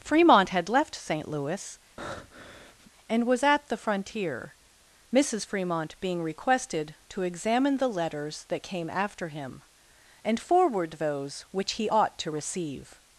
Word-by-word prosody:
Fremont 300 - +8
had 180 -2 0
left 275 +8 +2
Saint 155 -4 -5
Louis, 150 +5 -6 1.3
and 230 +1 +2
was 255 0 +3
at 290 0 +4
the 235 - -2
frontier, 205 -3 -4 0.6
Missus 240 -5 +3
Fremont 175 -7 -3
being 180 -3 -2
requested 160 - -1
to 195 - -7
examine 225 +11 +1
the 265 -1 +2
letters 155 -7 -5
that 175 -3 -3
came 170 -4 -7
after 190 -2 -3
him, 145 -4 -12 0.6
and 220 +2 +2
forward 215 - +2
those 145 -3 -4
which 195 0 -2
he 220 -2 -2
ought 215 0 +3
to 165 - -4
receive. 155 -1 -6
190 Hz, 135 wpm, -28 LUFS, 160-235 Hz, 1.3 s, Fremont